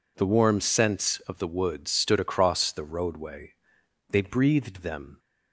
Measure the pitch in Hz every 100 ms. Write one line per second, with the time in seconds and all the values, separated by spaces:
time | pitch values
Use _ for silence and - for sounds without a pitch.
0 | _ - 95 113 110 104 - - 110 95
1 | - - - 92 90 87 92 76 73 -
2 | - 104 92 - 92 85 - - 76 82
3 | 87 78 78 73 71 _ _ _ _ _
4 | _ 101 95 123 139 151 110 92 90 76
5 | 69 - _ _ _